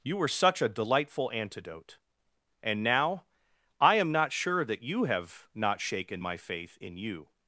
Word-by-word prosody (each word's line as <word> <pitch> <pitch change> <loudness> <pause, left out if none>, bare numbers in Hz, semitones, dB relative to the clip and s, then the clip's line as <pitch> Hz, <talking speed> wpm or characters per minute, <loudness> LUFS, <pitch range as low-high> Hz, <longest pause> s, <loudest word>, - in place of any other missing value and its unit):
You 160 +10 -3
were - - +1
such 185 0 +4
a - - +3
delightful 130 +3 0
antidote. 100 -7 -8 0.7
And 105 -1 -1
now, 135 - +2 0.5
I - - +9
am 190 -7 +3
not 155 -2 +2
sure 180 +2 0
that - - -5
you 210 - -1
have 85 - -4
not 105 -2 -1
shaken 90 0 -4
my 90 -1 -5
faith 85 +1 -9
in 90 -1 -13
you." 95 -7 -9
115 Hz, 170 wpm, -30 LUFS, 95-155 Hz, 0.7 s, I